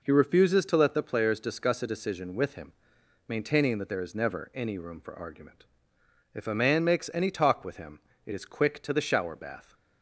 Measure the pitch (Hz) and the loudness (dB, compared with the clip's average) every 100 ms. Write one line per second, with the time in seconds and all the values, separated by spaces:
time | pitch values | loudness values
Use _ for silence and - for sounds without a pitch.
0 | - 143 135 180 190 190 - 160 143 156 | 4 4 6 4 4 2 2 4 4 2
1 | - 120 110 107 120 - 127 120 113 107 | -2 0 2 0 -4 -2 -2 -2 -4 -4
2 | 107 90 90 98 139 - 73 _ _ _ | -4 -6 -6 -4 -4 -4 -16 _ _ _
3 | _ _ - 113 104 151 143 107 98 95 | _ _ -6 -6 0 2 2 0 -4 -4
4 | 90 104 113 90 76 131 113 95 85 85 | -4 -2 -2 -2 -10 -6 -6 -6 -8 -12
5 | - - 85 78 76 _ - _ _ _ | -14 -12 -12 -12 -20 _ -20 _ _ _
6 | _ _ _ 110 113 107 127 156 170 175 | _ _ _ -8 -4 2 4 4 2 0
7 | - 170 190 - 147 - 92 - 78 76 | -2 -4 -4 2 2 2 -4 -10 -14 -16
8 | _ _ - 98 - - 147 147 - 143 | _ _ -10 -8 -10 0 0 0 -2 -2
9 | - 120 87 76 73 69 _ _ _ _ | 2 0 0 -8 -12 -12 _ _ _ _